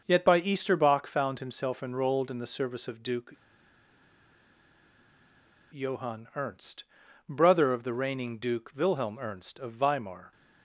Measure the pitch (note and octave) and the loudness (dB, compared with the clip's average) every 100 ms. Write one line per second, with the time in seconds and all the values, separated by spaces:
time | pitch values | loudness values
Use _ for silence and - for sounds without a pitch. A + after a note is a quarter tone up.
0 | - F3+ F3+ F3 F#3 G3 - F3 D3 C#3+ | 2 4 6 4 4 -2 0 4 6 4
1 | - D3 C3+ C3 C3 - C3+ B2+ B2+ B2+ | 2 -2 0 -4 -8 -4 -4 -4 -6 -2
2 | C3 C3+ B2+ B2 A#2 - C3 B2 - A2+ | 0 0 -2 -6 -8 -4 -4 -4 -10 -10
3 | A#2 B2 - - _ _ _ _ _ _ | -6 -6 -6 -20 _ _ _ _ _ _
4 | _ _ _ _ _ _ _ _ _ _ | _ _ _ _ _ _ _ _ _ _
5 | _ _ _ _ _ _ _ D3 C3 C3 | _ _ _ _ _ _ _ -6 -4 -4
6 | B2 A2 A#2 D3 C3+ - - - - _ | -6 -8 -10 -6 -6 -8 -14 -14 -18 _
7 | - - - C3+ E3+ F3 C3+ B2 B2 A#2+ | -20 -20 -12 4 6 8 4 2 -2 -2
8 | C3+ C3+ A#2+ A2+ A#2+ A#2 - C3 F3+ D3 | -2 -2 -6 -4 -2 -2 -4 -2 0 0
9 | A2+ A#2 A#2 F#2+ - - B2+ A2+ C#3 C#3+ | -2 -4 -8 -8 -12 -10 -12 0 0 2
10 | G2+ F2+ F2+ _ _ _ | -6 -14 -18 _ _ _